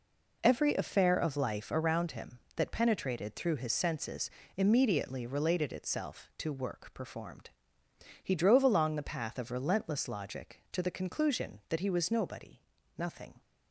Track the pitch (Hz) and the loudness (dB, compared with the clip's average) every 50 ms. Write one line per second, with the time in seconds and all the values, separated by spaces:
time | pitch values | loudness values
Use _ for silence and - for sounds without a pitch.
0 | _ _ _ _ _ _ _ _ - 226 247 - 196 190 - - 160 - - 202 | _ _ _ _ _ _ _ _ 4 4 4 6 2 2 2 0 -2 2 2 4
1 | 185 180 180 - - 160 135 147 135 113 107 104 - - - 160 156 165 160 170 | 4 6 4 2 0 0 0 0 0 0 -2 -4 -4 -2 -2 0 0 2 0 0
2 | 175 - - - - - 123 - _ _ _ - 156 - - - 233 240 214 - | -2 -2 -4 -8 -10 -10 -14 -20 _ _ _ -2 -2 -2 0 0 2 2 2 0
3 | - 135 123 - 104 107 - - - 175 160 120 127 117 - - - 170 160 151 | -2 -4 -4 -4 -6 -8 -8 -2 -2 0 0 0 -2 -4 -2 0 0 0 0 -2
4 | - - - 147 - - - - - - - - 190 202 220 247 269 226 180 139 | -4 -8 -6 -6 -6 -8 -10 -18 -20 -12 -2 2 4 6 6 6 6 4 4 2
5 | - - 131 131 120 123 135 143 151 160 175 170 156 123 - 76 - - - 117 | 0 -2 -4 -6 -4 -2 -2 0 2 2 2 2 0 -2 -4 -8 -6 -6 -4 -4
6 | 92 76 - - - _ _ - - 156 143 131 131 107 - _ - - _ - | -4 -6 -10 -12 -20 _ _ -6 -6 -6 -4 -4 -4 -6 -6 _ -16 -20 _ -12
7 | 127 - - 117 110 92 - - - - _ _ _ _ _ _ _ _ _ _ | -12 -8 -8 -10 -10 -10 -12 -14 -18 -20 _ _ _ _ _ _ _ _ _ _
8 | - - - - _ - 185 156 165 196 226 269 262 262 214 170 156 156 156 151 | -20 -20 -20 -12 _ -2 0 4 6 8 8 8 8 6 4 4 2 2 0 -2
9 | 143 - 151 143 117 110 - - 117 - 120 127 131 156 190 220 - - 151 139 | -4 -4 -6 -4 -4 -4 -4 -6 -6 -4 -4 -2 0 0 0 0 0 -4 -4 -4
10 | - - 113 101 101 98 - 65 67 _ - - _ _ - - 165 180 - - | -4 -6 -6 -6 -8 -8 -10 -12 -12 _ -20 -20 _ _ -6 -4 -4 -4 -4 -4
11 | 185 180 - - 302 302 262 - 104 - - - _ _ 165 156 180 202 175 175 | -6 -4 -2 0 0 2 2 0 -2 -6 -8 -16 _ _ -4 -2 0 0 0 0
12 | 170 - 226 233 190 - - - - - - - _ _ _ _ _ _ _ - | 0 0 0 0 0 -2 -6 -10 -12 -16 -18 -20 _ _ _ _ _ _ _ -6
13 | 165 170 - - - - - - _ _ _ _ _ _ | -6 -6 -6 -10 -16 -16 -16 -20 _ _ _ _ _ _